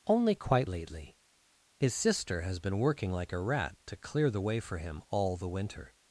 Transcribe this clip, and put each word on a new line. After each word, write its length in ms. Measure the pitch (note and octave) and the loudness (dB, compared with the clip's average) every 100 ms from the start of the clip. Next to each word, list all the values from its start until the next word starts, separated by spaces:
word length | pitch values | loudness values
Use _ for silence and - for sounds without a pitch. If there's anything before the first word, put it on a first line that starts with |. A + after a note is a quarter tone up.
| - | 4
"Only 280 | A3+ A3+ | 4 6
quite 340 | G3+ - B2+ F#2+ | 2 2 2 2
lately. 520 | F2 E2 D#2+ D2 _ _ _ _ _ _ _ | -4 -6 -12 -14 _ _ _ _ _ _ _
His 160 | C3 | 0
sister 480 | - - - - F2+ | 4 2 2 -2 -2
has 160 | F2+ F2+ | -2 -2
been 200 | F#2+ G2 | -2 2
working 320 | C3+ D3 F#2+ | 2 2 -2
like 220 | F2+ F2 | -2 -2
a 60 | F2+ | -2
rat 380 | F#2+ C#3+ D#2+ G2+ - | 0 0 -2 -6 -14
to 100 | G2+ | -14
clear 340 | - D3+ D3 | -4 2 2
the 100 | G2+ | 2
way 200 | G2+ A2+ | 0 -2
for 160 | - F2+ | -4 -6
him 260 | D#2+ D2+ - | -6 -8 -4
all 260 | G#2 G2 F2 | 0 0 -2
the 120 | F#2 | -4
winter." 460 | F#2 G#2+ - D2 _ _ | -4 -4 -8 -16 _ _